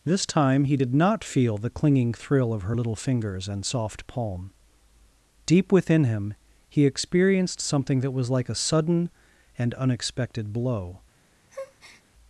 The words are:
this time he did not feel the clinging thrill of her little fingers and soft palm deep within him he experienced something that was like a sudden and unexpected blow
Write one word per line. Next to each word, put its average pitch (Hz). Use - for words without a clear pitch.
this 180
time 139
he 139
did 127
not 180
feel 117
the 110
clinging 131
thrill 127
of 104
her 113
little 113
fingers 107
and 101
soft -
palm 95
deep 180
within 160
him 107
he 147
experienced 185
something 135
that 131
was 127
like 127
a 113
sudden 170
and 120
unexpected 120
blow 107